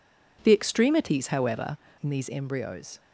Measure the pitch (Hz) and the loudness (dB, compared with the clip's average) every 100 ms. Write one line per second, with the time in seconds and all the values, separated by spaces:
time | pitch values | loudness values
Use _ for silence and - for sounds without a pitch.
0 | _ _ _ _ 220 208 - - 247 320 | _ _ _ _ 4 4 4 2 4 4
1 | - 143 - 139 123 113 - 151 _ _ | 0 -4 -2 -2 -2 -2 -6 -10 _ _
2 | 147 139 127 143 135 135 110 92 - - | -4 -4 -4 -8 -6 -6 -6 -10 -14 -20
3 | _ | _